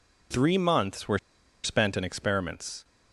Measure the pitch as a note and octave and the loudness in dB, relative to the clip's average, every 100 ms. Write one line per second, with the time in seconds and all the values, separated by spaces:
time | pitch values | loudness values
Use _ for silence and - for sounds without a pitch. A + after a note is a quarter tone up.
0 | _ _ _ B2 D3 F#3+ F3 D#3 G2 - | _ _ _ 0 2 4 4 2 0 -4
1 | - F#3+ _ _ _ _ - - G#2+ F#2+ | -2 -2 _ _ _ _ -2 2 2 0
2 | F2+ - G#2+ G2 E2+ - - - _ _ | -6 -4 -2 -2 -2 -8 -12 -14 _ _
3 | _ | _